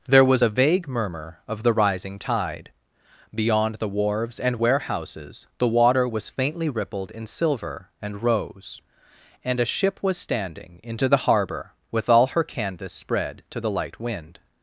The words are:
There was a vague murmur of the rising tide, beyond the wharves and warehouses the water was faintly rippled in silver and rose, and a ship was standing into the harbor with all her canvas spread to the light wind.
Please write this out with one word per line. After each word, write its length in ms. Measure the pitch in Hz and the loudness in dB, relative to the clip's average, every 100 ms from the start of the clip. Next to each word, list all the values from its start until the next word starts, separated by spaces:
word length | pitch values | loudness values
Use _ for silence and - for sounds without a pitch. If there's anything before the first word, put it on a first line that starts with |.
| - | 6
There 180 | 135 | 6
was 180 | 131 127 | 8 6
a 80 | 117 | 4
vague 380 | 107 139 185 156 | 4 2 2 -2
murmur 540 | 123 101 82 78 - - | -4 -4 -6 -10 -14 -8
of 140 | 110 | 0
the 100 | 117 | 2
rising 460 | 110 104 95 98 98 | 4 2 0 -6 -8
tide, 520 | - 117 87 85 85 _ _ _ _ _ _ | -4 -2 -2 -6 -12 _ _ _ _ _ _
beyond 400 | 110 110 107 110 | -2 2 2 2
the 140 | 107 104 | -2 -4
wharves 500 | 101 104 104 117 - | 0 0 0 -4 -2
and 220 | 127 120 | -2 2
warehouses 880 | 117 139 - 98 80 - 73 - - _ | 2 2 0 -4 -4 -10 -12 -16 -20 _
the 80 | 120 | 2
water 400 | 117 120 131 127 | 6 6 6 2
was 220 | 110 - | 0 -2
faintly 400 | - 135 165 160 | 0 -4 -2 -2
rippled 420 | 113 101 101 95 | -2 -4 -6 -6
in 140 | 110 | -8
silver 640 | 113 - 165 131 80 69 - _ | -6 0 0 0 -4 -8 -12 _
and 200 | 104 101 | -8 -2
rose, 600 | 117 110 82 98 - - _ _ _ - - _ | 0 0 -2 -10 -10 -10 _ _ _ -20 -20 _
and 160 | 127 127 | -4 -2
a 60 | |
ship 340 | 120 - 190 - | -2 0 0 0
was 140 | 190 180 | -2 0
standing 640 | - 120 95 82 80 85 | 0 -2 -4 -8 -16 -16
into 260 | 117 113 131 | -10 -2 0
the 80 | 135 | 0
harbor 560 | - 110 98 78 - _ _ | 2 2 0 -6 -10 _ _
with 180 | 113 - | -4 4
all 180 | 117 127 | 4 4
her 160 | 165 | 0
canvas 500 | 160 - 101 90 95 | -4 -4 -6 -6 -4
spread 540 | - - 113 78 71 _ | -4 -2 -2 -2 -8 _
to 100 | 120 | -6
the 100 | 107 | -2
light 300 | 95 78 - | -2 -4 -6
wind. 400 | 120 98 78 - _ _ | -8 -8 -10 -20 _ _